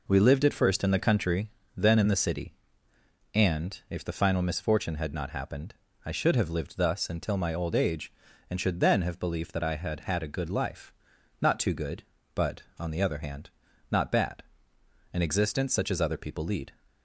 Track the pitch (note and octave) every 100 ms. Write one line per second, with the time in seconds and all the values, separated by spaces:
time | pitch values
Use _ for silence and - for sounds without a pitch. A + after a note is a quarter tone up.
0 | - G2 A2 C3+ C3 - A#2+ F#2+ G2 F#2+
1 | - G#2 - F2 A2 _ _ - G#2 A2+
2 | G#2 G2 - C#2+ - _ _ _ _ _
3 | _ _ _ A2 G2+ D#2 F2+ - _ F2
4 | - - G2 F#2 F2+ - - G#2+ - D#2
5 | D#2+ D2+ C#2 D2 C2+ C#2+ E2 - _ _
6 | - - - C3+ E2 E2 D2+ - E2+ F2
7 | - E2+ - G2 F2 E2 E2+ A#2+ A#2 D#2+
8 | - _ - - _ F#2 G2 F2 D#3 C3
9 | F2 F2 F2+ E2 E2 E2+ D#2+ D#2 F2 D#2
10 | - F2 D#2 E2+ E2 G#2+ B2+ - - _
11 | _ _ _ _ D3+ - G2+ D2+ D2 -
12 | _ _ _ - D#2+ - - - E2 D#2+
13 | F#2 D2 D2 C#2 - _ _ _ _ G2+
14 | D#2 A#2 F#2+ - - _ _ _ _ _
15 | _ F2+ E2 G2 G#2 - C3+ - - F2
16 | D#2+ D#2 D2 E2 D#2+ E2+ B1+ _ _ _